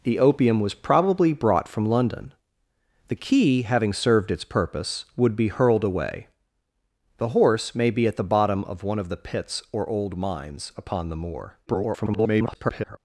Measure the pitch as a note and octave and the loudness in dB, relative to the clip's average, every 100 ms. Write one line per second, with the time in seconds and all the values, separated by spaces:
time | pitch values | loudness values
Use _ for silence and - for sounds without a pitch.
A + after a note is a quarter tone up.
0 | - A2 C3 C#3 B2 A2 G2+ - - D3 | -2 4 4 4 2 4 0 -4 2 2
1 | F#3 F#3 E3 D3 A2+ F2 - - G#2+ A#2 | 4 2 2 2 2 2 0 -4 0 2
2 | A#2+ - C3+ _ _ _ _ _ _ _ | 0 -4 -14 _ _ _ _ _ _ _
3 | _ - - C4+ F3+ B2+ A2 A#2+ A2 G2+ | _ -8 0 2 4 2 0 0 0 0
4 | B2 A2 G2+ E2+ - - E2+ D#2 - - | 4 4 2 -6 -2 -2 -2 -4 -8 -10
5 | - - A#2+ G#2+ A2 - B2 A2 G#2 F2+ | -10 0 0 2 -2 2 2 2 0 -2
6 | D2+ G1+ - _ _ _ _ _ _ _ | -4 -6 -16 _ _ _ _ _ _ _
7 | _ _ A#2 F#3 E3 A2 - A#2+ A#2+ A2 | _ _ -2 4 4 2 -2 0 0 2
8 | A2+ - F2+ G#2 G#2 G2 - F2+ G2+ G#2+ | 0 0 0 2 2 0 -4 -8 -4 -4
9 | F2+ - - A2 - - _ A2 - G#2+ | -6 -10 -6 -8 -6 -10 _ -6 -4 -4
10 | G2+ F2+ F#2+ E2 D2 C#2+ - - - F#2+ | -4 -4 -4 -6 -8 -12 -14 -14 -6 -6
11 | E2+ D#2+ E2+ C#2+ G1+ _ - G2 G#2+ - | -4 -6 -8 -8 -12 _ -4 -2 -2 -2
12 | G#2+ G2+ G#2+ G#2+ A#2 - - - - - | -2 0 2 2 0 -2 -4 -4 -10 -10